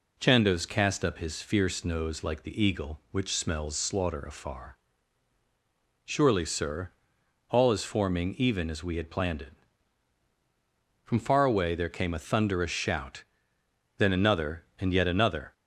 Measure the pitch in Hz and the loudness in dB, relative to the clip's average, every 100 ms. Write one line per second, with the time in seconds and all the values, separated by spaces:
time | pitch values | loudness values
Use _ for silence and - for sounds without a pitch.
0 | _ _ - 123 101 85 - - 101 - | _ _ 6 6 6 2 -2 0 2 2
1 | 90 - 82 - - 104 92 - 87 82 | -4 -4 -8 -8 -2 0 0 -2 -4 -2
2 | 80 80 85 78 - - 104 90 73 78 | -4 -4 -6 -6 -8 0 0 0 -8 -10
3 | _ 98 - - - 80 76 78 - 101 | _ -6 -4 -4 -2 -4 -4 -6 -4 -2
4 | 90 76 71 - - 71 - - _ _ | -2 -4 -10 -10 -10 -10 -14 -20 _ _
5 | _ _ _ _ _ _ _ _ _ _ | _ _ _ _ _ _ _ _ _ _
6 | - - 147 98 80 - 73 76 92 _ | -8 4 4 4 0 -4 -4 -4 -10 _
7 | _ _ _ _ _ 120 127 101 - 110 | _ _ _ _ _ 4 4 2 -2 0
8 | 98 87 90 98 127 98 80 78 90 82 | 0 0 -2 0 0 0 -4 -6 -6 -6
9 | 78 - 90 78 71 - _ _ _ _ | -4 -2 -2 -4 -10 -18 _ _ _ _
10 | _ _ _ _ _ _ _ _ _ _ | _ _ _ _ _ _ _ _ _ _
11 | - 117 - 139 139 104 85 85 85 - | -4 -2 2 4 4 4 2 0 -4 -2
12 | 90 82 - 113 107 90 85 - - 82 | -2 -4 -2 0 2 0 -2 -2 -2 -4
13 | 71 - _ _ _ _ _ _ _ _ | -6 -16 _ _ _ _ _ _ _ _
14 | 101 92 104 92 76 82 _ _ 95 92 | 2 4 2 2 -2 -6 _ _ 0 2
15 | 90 90 110 80 - _ | 2 2 0 -2 -12 _